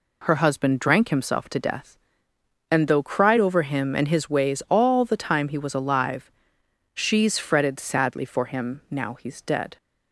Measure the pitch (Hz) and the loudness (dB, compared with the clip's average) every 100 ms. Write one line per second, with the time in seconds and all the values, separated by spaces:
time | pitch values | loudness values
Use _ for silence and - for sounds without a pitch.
0 | _ _ - 151 160 139 135 131 139 170 | _ _ -2 2 2 2 0 0 4 4
1 | 233 143 - - - 143 - - - _ | 4 0 0 -4 -4 -4 -4 -6 -12 _
2 | _ _ _ _ _ _ _ 160 151 147 | _ _ _ _ _ _ _ 0 4 2
3 | 139 - 202 233 190 180 143 143 135 135 | 0 2 4 4 4 0 0 -2 -2 -2
4 | 147 165 - 143 139 139 - 196 254 254 | 0 -2 0 0 0 -4 0 2 4 2
5 | 240 220 - 156 143 147 143 135 135 135 | 0 -4 0 0 0 -4 -4 -4 0 0
6 | 127 127 - _ _ _ _ _ _ - | 0 -6 -12 _ _ _ _ _ _ -8
7 | - 214 214 - - 151 143 135 - 139 | 0 2 2 -2 0 2 2 -4 -4 -2
8 | 131 - 131 - 123 131 120 135 _ 139 | -2 -4 -6 -4 -4 -4 -6 -10 _ -8
9 | 110 127 120 - - 147 - - _ _ | -6 -8 -12 -12 -6 -4 -6 -14 _ _
10 | _ | _